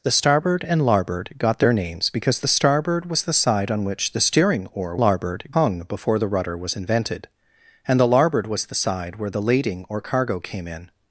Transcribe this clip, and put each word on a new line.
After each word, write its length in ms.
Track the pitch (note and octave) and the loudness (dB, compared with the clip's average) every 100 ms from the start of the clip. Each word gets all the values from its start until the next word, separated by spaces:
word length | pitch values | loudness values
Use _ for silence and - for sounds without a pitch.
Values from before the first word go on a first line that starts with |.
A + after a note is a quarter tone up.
The 60 | C#3 | 0
starboard 560 | - D3 D3 F3+ F3+ E3+ | 2 4 2 2 -4 0
and 160 | E3 | 0
larboard 520 | C3 G2+ F#2 F2+ - - | 4 2 2 -6 -8 -2
got 220 | A2+ A2+ | -2 4
their 140 | A#2 | 2
names 360 | A2+ F2 E2+ - | 2 -2 -4 -4
because 300 | A#2 C3+ B2 | -2 -2 0
the 80 | - | 0
starboard 600 | - C#3+ C#3+ D#3 E3+ F3 | 2 2 2 -2 -4 -4
was 140 | D#3+ | -6
the 120 | - | -2
side 360 | D3+ - G#2 G2 | 0 2 0 0
on 140 | G#2+ | -2
which 300 | G2 G2 - | -2 -4 -4
the 60 | A2 | -2
steering 460 | - D3+ G3 C#3 F#2+ | 2 2 2 0 -6
oar 240 | G2+ F2+ F2 | -8 -6 2
larboard 520 | A2+ F#2 F2+ F#2 - | 4 4 -2 -6 -2
hung 320 | D#3+ C#3+ F2 | 0 2 0
before 380 | E2+ G2+ - G#2+ | -6 -4 0 0
the 80 | G#2 | 2
rudder 280 | G2 F2+ E2+ | 0 -2 -6
was 200 | F2+ G#2+ | -6 -6
invented, 500 | F2+ A2+ A2+ F2+ - _ _ _ _ _ - | 0 0 0 -8 -10 _ _ _ _ _ 0
and 100 | B2+ | 4
the 80 | B2 | 6
larboard 400 | B2 D#3+ C#3+ G#2+ | 6 4 2 -2
was 200 | G#2 - | -6 -4
the 100 | - | -4
side 400 | - F#2 F2 G2+ | -2 -4 -6 -6
where 140 | G#2 | -4
the 120 | G2+ | -2
lading 420 | G#2 B2+ A#2+ F2+ F#2 | 2 2 2 -6 -6
or 120 | G#2 | -8
cargo 380 | - C3 B2 F#2 | -2 -2 0 -4
came 300 | - G2 E2+ | -6 -8 -8
in. 240 | E2 F2 _ _ | -12 -14 _ _